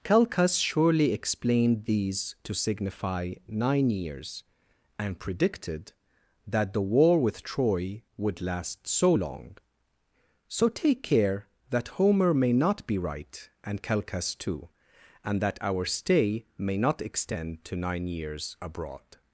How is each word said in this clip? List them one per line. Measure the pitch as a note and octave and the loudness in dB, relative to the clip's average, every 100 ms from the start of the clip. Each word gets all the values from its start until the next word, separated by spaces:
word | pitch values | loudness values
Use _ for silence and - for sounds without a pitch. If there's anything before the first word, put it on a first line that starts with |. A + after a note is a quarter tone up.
Calchas | - A3 A#3 - F3+ - | 6 6 6 4 2 2
surely | - D#3+ E3 D#3+ D3 | 0 2 4 4 2
explained | G#2 - - A#2+ A#2+ A#2+ A2+ | 2 -4 -2 2 4 4 2
these | G#2+ G#2+ G2 F#2+ - - | 2 0 0 -4 -8 -12
to | - | -8
signify | G#2+ - G2+ G2 - F#2+ F#2 F2+ - - | -4 -2 -2 -4 -4 -4 -2 -4 -8 -8
nine | G#2+ B2 C#3 C3 | -2 0 2 2
years | G2+ E2 C#2 - - _ _ _ _ _ - | 0 -4 -8 -12 -14 _ _ _ _ _ -6
and | G#2 F#2 | -6 -4
predicted | - F2+ F#3+ - - D#2+ F#2 _ _ _ _ _ - | -8 0 0 0 -8 -8 -10 _ _ _ _ _ -4
that | G#2+ G2+ | -2 0
the | G#2 | -2
war | G2 A#2 E3 E3+ | 2 4 6 6
with | A#2 - | 2 -2
Troy | - - B2 F#2 F#2 G#2 _ - | -8 0 0 0 -2 -8 _ -4
would | G#2 F#2 | -4 -2
last | F2+ F2+ E2+ - - | -4 -4 -6 -12 -6
so | - F3+ | 2 4
long; | D3 D#2+ - A#1 - _ _ _ _ _ _ _ _ _ | 4 0 -8 -14 -20 _ _ _ _ _ _ _ _ _
so | - A3+ | 0 0
take | - D4+ B3 | 2 0 0
care | - B2+ G2+ G2 - _ _ | 2 4 4 0 -6 _ _
that | B2 - | -4 -4
Homer | - G3 G3 F3+ | 2 4 4 4
may | D3 B2+ | 4 4
not | A#2+ E3 G#3 - | 4 2 0 -2
be | G2+ | -2
right | E2+ D2 - - - _ | -2 -6 -12 -18 -20 _
and | - G#2 | -8 -6
Calchas, | - G#2+ - F#2 - | 0 -2 0 -6 -6
too, | - - D#2 - _ _ _ - _ | -6 -6 -6 -8 _ _ _ -20 _
and | - G2+ | -4 0
that | G2+ - | 0 -2
our | G2 F#2+ | -4 -2
stay | F2+ - - F3+ G#2 A2 _ - | -2 -4 2 2 2 -2 _ -6
may | G2 G2 | -2 0
not | B2+ - | 0 -2
extend | - - - E2+ D#2+ E2 | -6 -6 -6 -6 -6 -8
to | - | -8
nine | F2+ F2+ F2 F2+ | -4 -4 -4 -4
years | E2+ D#2 D2+ - - | -4 -6 -8 -10 -10
abroad." | F2+ E2 D2+ C2+ _ - _ | -12 -8 -10 -10 _ -20 _